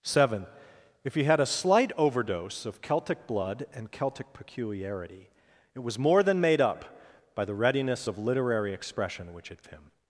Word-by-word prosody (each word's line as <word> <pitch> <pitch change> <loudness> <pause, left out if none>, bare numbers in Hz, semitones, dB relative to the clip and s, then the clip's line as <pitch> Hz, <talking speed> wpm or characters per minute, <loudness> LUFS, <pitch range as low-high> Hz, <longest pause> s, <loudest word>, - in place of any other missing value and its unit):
Seven, 110 - +3 0.6
If 135 - -6
he 150 -3 +1
had 155 +1 +6
a 140 - +5
slight 200 - +4
overdose 125 - -1
of - - -9
Celtic - - -2
blood 95 0 -4
and 110 -3 -13
Celtic 135 -1 -6
peculiarity, 95 -5 -9 0.5
it - - -12
was 120 -2 -6
more 170 +9 +6
than 195 -2 +3
made 160 -2 +5
up - - +2 0.5
by 100 - -2
the 105 - -6
readiness 125 +2 +1
of 110 - -4
literary 115 -3 0
expression 85 -1 -7
which 85 - -15
it - - -19
him. - - -22
125 Hz, 165 wpm, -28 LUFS, 100-140 Hz, 0.6 s, had